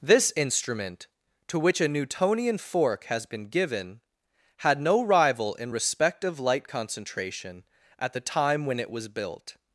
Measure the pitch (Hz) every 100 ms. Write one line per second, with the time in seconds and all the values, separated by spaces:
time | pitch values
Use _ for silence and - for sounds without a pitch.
0 | 139 240 - - 139 - - 110 98 90
1 | - _ _ _ - 165 165 185 156 147
2 | 135 - 185 226 240 208 - 180 139 101
3 | - 117 - 110 104 165 180 110 92 104
4 | _ _ _ _ _ _ 151 143 151 214
5 | 226 180 151 117 107 - 123 113 - -
6 | 160 - 185 151 127 135 - 131 107 -
7 | 101 - 95 - 95 90 _ _ _ _
8 | 127 127 - 165 143 147 143 123 117 117
9 | 110 110 95 - - - _